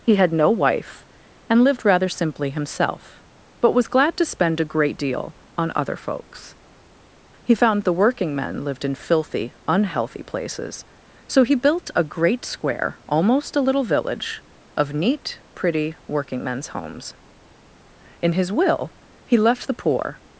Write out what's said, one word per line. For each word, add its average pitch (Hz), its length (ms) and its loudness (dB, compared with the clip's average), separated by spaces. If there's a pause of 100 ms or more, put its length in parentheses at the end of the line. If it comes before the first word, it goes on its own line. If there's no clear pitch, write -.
He 220 140 4
had 185 180 2
no 156 160 4
wife - 560 0 (440)
and 233 140 6
lived 262 220 2
rather 185 240 4
simply 151 400 -2
himself, - 720 -4 (360)
but 226 160 4
was 240 120 4
glad 277 300 2
to 349 80 2
spend 165 340 0
a 156 120 -2
great 147 280 0
deal - 380 -4 (220)
on 165 180 -2
other - 220 -2
folks. - 580 -10 (880)
He 240 120 4
found 208 280 2
the 175 180 0
working 190 340 2
men 135 280 -6
lived 143 220 -6
in 139 100 -2
filthy, 156 580 -2 (140)
unhealthy 165 560 0
places, - 600 -8 (420)
so - 160 4
he 247 120 4
built 294 400 0
a 170 80 2
great 170 420 0
square - 540 -4 (100)
almost 214 480 2
a 285 40 2
little 269 220 2
village - 600 -4 (340)
of 143 160 -2
neat, 185 480 -2 (140)
pretty, 156 400 -2 (120)
working 139 360 -4
men's 127 260 -6
homes. 80 460 -10 (1040)
(In 170 120 2
his 180 200 0
will 247 400 0 (340)
he 240 100 4
left 226 320 2
the 254 80 -4
poor - 460 -2 (200)